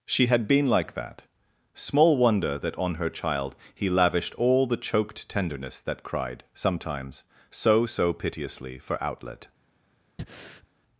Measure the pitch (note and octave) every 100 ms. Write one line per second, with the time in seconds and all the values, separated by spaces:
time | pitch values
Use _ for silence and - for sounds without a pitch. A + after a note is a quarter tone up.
0 | - - A#2+ A#2+ G#2+ C#3 C#3 G2+ E2+ -
1 | A#1 - _ _ _ _ _ - - -
2 | E3 C#3 A#2+ G#2 D#2+ C#2+ E2+ D#2+ F2+ E2
3 | E2 - E2 C#2+ C#2 - - - G2 F2+
4 | F2+ F2 - - A#2+ C3 C3 A#2+ - A2
5 | G#2+ - - G#2 F2 C#2+ C2 - - D2
6 | - D2+ B1+ B1 _ - G2 F2 D#2+ C#2+
7 | C2+ - _ _ _ - A2+ A2 A#2 -
8 | F2 E2 E2 D#2 C#2 - C2 C2 - -
9 | C#2+ B1+ A#1+ A1+ - _ _ _ _ _
10 | _ - - - - - _ _ _